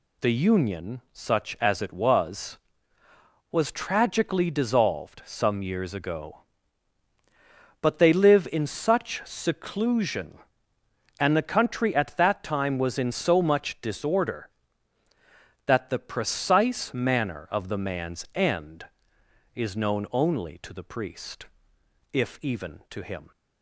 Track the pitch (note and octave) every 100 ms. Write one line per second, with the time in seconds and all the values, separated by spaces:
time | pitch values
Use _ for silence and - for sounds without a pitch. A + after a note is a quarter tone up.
0 | _ _ B2 A#2 F#3+ A3 A#2+ E2+ F2 B2
1 | _ - - A2 - - A2 G2 G2+ F2
2 | A#2 A#2 D#2+ G2+ - - _ _ _ _
3 | _ _ _ _ _ E3 D3 - - G3
4 | A#3 - A3 F#3+ F3 C#3+ A#2+ B2 G#2+ D#2
5 | D2+ - - - A2 G2+ F#2+ F#2 F#2 G2
6 | F#2 D#2+ D2+ - _ _ _ _ _ _
7 | _ _ _ _ _ - - _ D#3 -
8 | E3 E3+ G3+ G3+ E3 D#3+ D3 - - A#3
9 | - - - - - - - G3 A#3 A#3+
10 | F3+ G2+ D#2+ - _ _ _ _ _ _
11 | _ _ C#3+ D#3 - G3+ A#3 - A3 C#3+
12 | D3 - F3+ G3+ - D3 C#3 C3 C3 A#2
13 | B2 A#2 - F3+ E3 C#3+ - - A2+ G2+
14 | D3 F#3+ C#3 E2 - _ _ _ _ _
15 | _ _ _ _ _ _ - C3 - B2
16 | - - A2 - - F#3 A#3+ A#3+ - B2
17 | B2+ B2 G#2 D2+ D#2+ G#2 F#2+ G2+ G2 F2+
18 | E2+ E2+ - - F#3 F#2 D2+ E2 - _
19 | _ _ _ _ _ - A2+ G2+ G#2+ G#2
20 | G2+ B2 D#3+ D3 E2 E2 - F#2 F2 A#2+
21 | F#2+ - - - - _ _ _ _ _
22 | _ C3+ A#2 - C#3+ A2+ E2+ D#2+ _ -
23 | F#2 F2 D#2 _ _ _